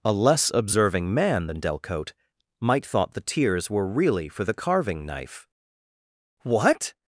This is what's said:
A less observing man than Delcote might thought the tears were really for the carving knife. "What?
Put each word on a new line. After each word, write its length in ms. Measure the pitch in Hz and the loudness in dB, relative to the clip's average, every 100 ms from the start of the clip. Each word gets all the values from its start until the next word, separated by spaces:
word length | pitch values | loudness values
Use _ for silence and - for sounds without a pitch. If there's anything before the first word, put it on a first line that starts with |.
A 100 | 113 | 2
less 380 | 101 120 156 - | 4 4 4 2
observing 580 | - 104 107 104 90 87 | 0 2 2 2 2 0
man 360 | 120 196 113 80 | 0 0 0 -2
than 120 | 80 | -4
Delcote 540 | 80 76 - 82 76 _ _ _ _ _ | -4 -6 -4 -6 -6 _ _ _ _ _
might 240 | 117 139 | 0 0
thought 300 | - 110 90 | 0 -2 -2
the 200 | - - | -4 -4
tears 340 | - 127 90 - | 0 2 0 -2
were 160 | 104 | -2
really 440 | 95 113 175 95 76 | 0 0 0 0 -4
for 160 | - | -4
the 100 | 104 | -4
carving 540 | 107 - 185 120 80 73 | -2 -2 -2 -2 -6 -6
knife. 420 | 69 64 - - _ _ _ _ _ _ _ _ _ | -10 -10 -16 -20 _ _ _ _ _ _ _ _ _
"What? 500 | 131 113 120 311 - _ _ | 0 2 4 2 -4 _ _